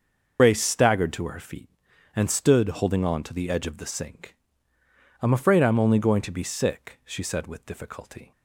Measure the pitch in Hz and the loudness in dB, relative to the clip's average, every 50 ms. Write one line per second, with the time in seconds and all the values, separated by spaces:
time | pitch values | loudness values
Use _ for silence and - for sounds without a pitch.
0 | _ _ _ _ _ _ _ - 127 117 107 - - - - - 127 113 110 95 | _ _ _ _ _ _ _ 6 6 6 6 2 -2 -4 0 2 2 2 4 2
1 | 90 80 - - 87 80 73 82 - - - - - _ _ _ _ _ _ _ | -2 -4 -4 -6 -8 -8 -10 -14 -16 -16 -16 -16 -16 _ _ _ _ _ _ _
2 | _ _ _ 110 104 95 - - _ 147 139 123 107 101 - - 101 92 92 95 | _ _ _ -2 -2 0 -2 0 _ 4 6 6 4 0 -2 -2 -2 0 0 0
3 | 92 87 85 78 78 - 85 90 90 87 87 85 - 85 76 - 82 - - - | 0 0 -2 -2 -6 -8 -6 -6 -4 -2 -2 -2 -4 -6 -10 -10 -12 -12 -10 -10
4 | 85 73 - _ - - _ _ _ _ _ _ _ _ _ _ _ _ _ _ | -10 -12 -14 _ -20 -20 _ _ _ _ _ _ _ _ _ _ _ _ _ _
5 | _ _ _ _ - 120 131 131 - 190 196 180 139 117 110 113 110 110 110 110 | _ _ _ _ 0 0 0 2 2 2 4 4 4 4 4 4 4 4 4 4
6 | 107 113 107 101 - - 87 90 87 - - - 131 101 - _ _ - - _ | 2 2 0 0 -2 -6 -10 -10 -8 -8 -6 -2 -2 -4 -4 _ _ -20 -20 _
7 | _ - - - 90 - - 85 - - - - _ - 90 - - - - - | _ -14 -10 -10 -8 -6 -6 -8 -8 -8 -16 -16 _ -16 -14 -14 -14 -16 -16 -18
8 | - _ - - - _ _ _ | -18 _ -20 -20 -20 _ _ _